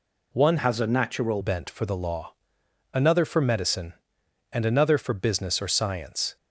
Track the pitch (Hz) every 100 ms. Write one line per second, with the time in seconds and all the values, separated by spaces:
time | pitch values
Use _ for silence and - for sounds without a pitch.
0 | _ _ _ 120 151 170 127 113 113 127
1 | 117 - 113 104 98 90 82 - 101 95
2 | 90 85 - _ _ _ _ _ _ 131
3 | 147 170 160 165 131 110 92 - 85 -
4 | _ _ _ _ _ 120 113 123 151 147
5 | - 101 113 95 92 - 95 - 104 92
6 | 67 - - - _